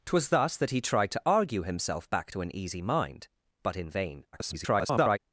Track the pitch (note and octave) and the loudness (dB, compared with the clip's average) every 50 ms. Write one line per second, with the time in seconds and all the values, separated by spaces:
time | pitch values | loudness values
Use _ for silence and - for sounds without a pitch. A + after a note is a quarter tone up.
0 | _ - - F3 C#3+ - F3 C#3+ C3 E3 - - C#3+ B2 C3 C3 - - - A2 | _ 2 0 0 2 4 2 4 4 2 0 -2 -2 0 0 -2 0 2 2 2
1 | G2+ G2 - - _ E3 F#3+ A3 G#3 D3 A#2 G2 E2 F2+ F2+ F2 - - D#2 D#2+ | 2 2 0 -2 _ 4 4 4 2 0 -2 -4 -2 -2 -4 -4 -4 -4 -4 -6
2 | - _ - F2+ D#2+ - - G2 F2+ F2 - G2 F#2+ F2 - F2+ F2 G#2 C#3+ D#3+ | -4 _ -4 -4 -4 -4 -6 -6 -6 -4 -6 -6 -8 -6 -6 -6 -4 -2 0 0
3 | G2+ C#2 C2+ - - _ _ _ _ _ _ _ _ G#2+ - F#2+ E2+ D#2+ D2+ G2 | -2 -4 -8 -16 -20 _ _ _ _ _ _ _ _ -4 -4 -4 -8 -4 -2 -2
4 | F#2+ E2 C#2+ C#2+ - _ - - - - - D#2 - - A2 G2+ G2 - C3+ C#3+ | -2 -2 -6 -12 -16 _ -14 -12 -10 -8 -8 -6 0 2 2 2 4 4 4 4
5 | D3 A2 G#2 G#2 _ _ | 6 4 4 2 _ _